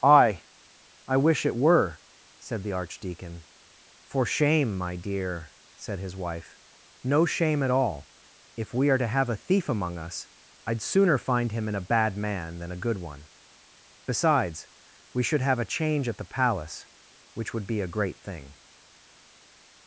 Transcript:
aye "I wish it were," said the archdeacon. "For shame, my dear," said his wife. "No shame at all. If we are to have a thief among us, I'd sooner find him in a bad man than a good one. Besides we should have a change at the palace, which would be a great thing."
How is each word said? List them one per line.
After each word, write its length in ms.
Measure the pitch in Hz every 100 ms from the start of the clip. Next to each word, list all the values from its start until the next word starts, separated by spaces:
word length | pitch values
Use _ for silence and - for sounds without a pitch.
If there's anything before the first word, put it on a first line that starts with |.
aye 400 | 135 147 120 95 - - - - - - -
"I 100 | 131
wish 280 | 151 156
it 100 | 135
were," 460 | 110 147 170 92 - - - - -
said 240 | - 113
the 80 | 98
archdeacon. 760 | 92 90 - 95 85 87 85 - - - - - -
"For 220 | - 139
shame, 520 | 123 - 147 156 127 95
my 180 | 90
dear," 580 | 90 92 98 92 87 78 - -
said 240 | - - 95
his 180 | 92 95
wife. 400 | 87 82 - - - - - -
"No 220 | 127 143
shame 360 | 170 - 160 151
at 100 | 131
all. 380 | 131 120 73 - - - - - -
If 160 | 110
we 160 | 123 143
are 80 | 131
to 100 | 117
have 220 | 131 123
a 60 |
thief 340 | 110 - 196 -
among 280 | 110 87 87
us, 300 | 82 - - - - -
I'd 160 | - 117
sooner 360 | - 190 196 139
find 340 | - 123 120
him 160 | 113 107
in 80 |
a 60 | 104
bad 360 | 92 117 110 98
man 420 | 104 98 82 85
than 120 | 85
a 40 |
good 220 | 90 117 104
one. 320 | 85 71 78 - - - - - - -
Besides 600 | - 120 165 143 92 78 - - - - -
we 100 | 123
should 180 | 120 147
have 180 | 135 123
a 60 |
change 420 | 113 - 156 151 120
at 100 | 110
the 80 |
palace, 640 | 101 - 127 98 76 - - - - - -
which 200 | - 110
would 140 | 113 101
be 140 | 110
a 60 | 92
great 320 | 107 101 -
thing." 360 | - 85 69 - - - - - - - - - - _ - -